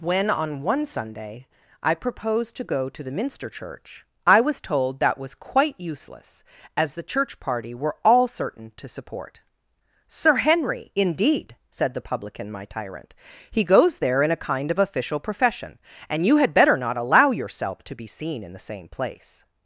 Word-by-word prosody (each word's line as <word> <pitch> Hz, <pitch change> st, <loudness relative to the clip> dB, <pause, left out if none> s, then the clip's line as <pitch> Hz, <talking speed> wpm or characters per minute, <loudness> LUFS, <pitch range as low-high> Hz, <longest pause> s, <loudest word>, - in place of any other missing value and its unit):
When, 185 Hz, +5 st, +1 dB
on 150 Hz, -6 st, -3 dB
one 265 Hz, -, 0 dB
Sunday, 110 Hz, -, -8 dB, 0.4 s
I 160 Hz, -, +3 dB
proposed 225 Hz, +4 st, -3 dB
to 250 Hz, -, -4 dB
go 130 Hz, -, -3 dB
to 150 Hz, -, -12 dB
the 130 Hz, -, -8 dB
Minster 240 Hz, -, -5 dB
Church, -, -, -14 dB, 0.2 s
I -, -, +9 dB
was 290 Hz, +3 st, 0 dB
told 135 Hz, -4 st, -2 dB
that -, -, +2 dB
was 135 Hz, 0 st, -8 dB
quite 280 Hz, +2 st, +1 dB
useless, 165 Hz, -6 st, -11 dB, 0.3 s
as 155 Hz, -3 st, 0 dB
the 170 Hz, -, -8 dB
Church 275 Hz, +8 st, -2 dB
party 120 Hz, -2 st, -5 dB
were 150 Hz, +5 st, -4 dB
all 250 Hz, +3 st, +7 dB
certain 110 Hz, -, -7 dB
to -, -, -11 dB
support -, -, -11 dB, 0.7 s
Sir 310 Hz, -4 st, +4 dB
Henry! 310 Hz, +4 st, +1 dB
"Indeed," 200 Hz, -, +1 dB
said -, -, -1 dB
the -, -, -6 dB
publican, 105 Hz, 0 st, -8 dB
my 100 Hz, -2 st, -10 dB
tyrant, 105 Hz, -1 st, -11 dB, 0.4 s
"he 220 Hz, -, +2 dB
goes 205 Hz, -, +6 dB
there 130 Hz, +2 st, +2 dB
in 155 Hz, -, +2 dB
a 165 Hz, -, -3 dB
kind 140 Hz, +4 st, -2 dB
of 170 Hz, -, -3 dB
official 195 Hz, -6 st, 0 dB
profession, 215 Hz, -, -1 dB, 0.3 s
and 155 Hz, +3 st, -1 dB
you 285 Hz, +8 st, +6 dB
had 280 Hz, -, +3 dB
better -, -, +7 dB
not 125 Hz, -1 st, -3 dB
allow 125 Hz, -, +7 dB
yourself 255 Hz, -, -4 dB
to -, -, -9 dB
be 115 Hz, -1 st, -13 dB
seen 150 Hz, +2 st, -7 dB
in 90 Hz, -2 st, -14 dB
the 95 Hz, -, -8 dB
same 100 Hz, -6 st, -10 dB
place." -, -, -9 dB
160 Hz, 180 wpm, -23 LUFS, -, 0.7 s, I